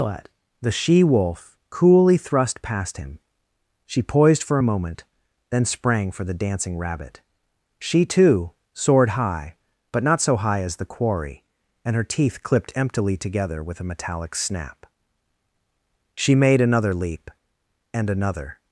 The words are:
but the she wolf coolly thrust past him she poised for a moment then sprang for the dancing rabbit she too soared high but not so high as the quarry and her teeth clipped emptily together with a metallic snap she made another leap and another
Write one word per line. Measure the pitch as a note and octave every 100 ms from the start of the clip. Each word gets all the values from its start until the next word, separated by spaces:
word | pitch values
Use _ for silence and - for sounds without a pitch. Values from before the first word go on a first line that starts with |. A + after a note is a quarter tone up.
but | A#2 F#2+ - _ _ _
the | A#2+
she | - - F3
wolf | F3 A#2+ F2+ E2+ - _ _
coolly | - F3 F3+ F#3 F3+
thrust | - C#3 B2+ -
past | - G#2 F#2+ -
him | C#2 D2+ _ _ _ _ _ _
she | _ -
poised | - C#3+ D3+ D#3
for | - C#3+
a |
moment | A#2+ G2+ E2+ E2+ _ _ _ _ _
then | B2 A#2+
sprang | - B2+ A2+ G2
for | -
the | F#2 F2
dancing | G2+ G2 F#2+ E2+
rabbit | F2 E2+ C#2+ - _ _ _ _ _ _
she | - E3 F3
too | - F#3 G#2 E2+ _ _
soared | - - C3+ B2
high | G2+ A2 E2 D2+ _ _ _ _
but | A#2+
not | C3 D#3+
so | - A#2
high | G#2+ G2+
as | F#2 D#2+
the | F#2
quarry | - A#2 F#2 C#2+ - _ _ _ _
and | A#2 A2+
her |
teeth | A2 - C3+ -
clipped | - A#2+ - C3
emptily | C3 - G2 F#2+
together | G2 G2+ F#2+ D#2
with | D#2+ E2+
a | F2+
metallic | E2+ - E2+ E2 -
snap | - F#2 C#2+ - - _ _ _ _ _ _ _ _ _ _ _ _
she | - - C3+
made | C3+ C3+
another | A#2+ A#2 G#2+
leap | F2+ F2+ D#2+ - _ _ _ _ _ _
and | A#2 G#2
another | G2 G2 F2 C#2+ - _